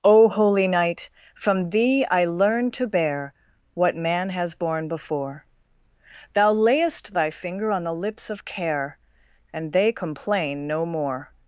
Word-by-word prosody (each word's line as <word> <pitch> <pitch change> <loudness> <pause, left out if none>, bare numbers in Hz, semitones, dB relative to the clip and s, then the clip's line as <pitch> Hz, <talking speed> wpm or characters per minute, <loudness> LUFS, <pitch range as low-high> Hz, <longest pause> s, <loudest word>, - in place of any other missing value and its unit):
O 215 +2 +9
holy 205 -2 +3
Night! 175 -2 0 0.2
from 190 -4 0
thee 250 +7 +3
I 180 -1 +4
learn 205 +8 +1
to 250 +1 -2
bear 145 -8 -1 0.4
What 175 -1 +2
man 170 +3 -1
has 175 -3 -3
borne 160 -2 -3
before! 150 -3 -6 0.9
Thou 205 +1 +6
layest 240 +3 +2
thy 160 -3 +1
finger 190 +6 -4
on 185 -3 -1
the 165 -1 -4
lips 210 +5 -4
of 210 - -8
Care, 150 -7 -4 0.6
And 160 -1 -7
they 200 +5 +4
complain 155 - -3
no 155 +2 -1
more. 145 -5 -5
180 Hz, 145 wpm, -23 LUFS, 160-210 Hz, 0.9 s, O